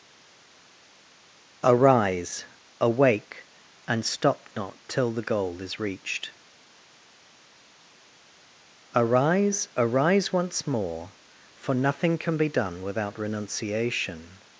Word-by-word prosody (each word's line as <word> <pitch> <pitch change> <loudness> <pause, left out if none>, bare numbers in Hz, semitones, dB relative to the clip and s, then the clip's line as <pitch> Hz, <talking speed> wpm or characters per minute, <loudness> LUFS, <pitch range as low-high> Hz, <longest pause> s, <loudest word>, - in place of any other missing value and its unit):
"Arise, 120 -9 +5 0.4
awake, 120 -2 +2 0.4
and 115 -2 -1
stop - - 0
not - - -8
till 125 -3 0
the 120 +1 -4
goal 95 -5 -3
is 95 +1 -7
reached." 100 -3 -5 2.6
Arise, 165 - +3
arise 140 +12 +3
once 180 -1 -1
more, 90 - -4 0.4
for 135 - -3
nothing 140 +6 +1
can 165 0 -2
be 155 0 +1
done 95 - -3
without 100 +2 -5
renunciation. 105 -4 -4
115 Hz, 85 wpm, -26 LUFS, 100-140 Hz, 2.6 s, Arise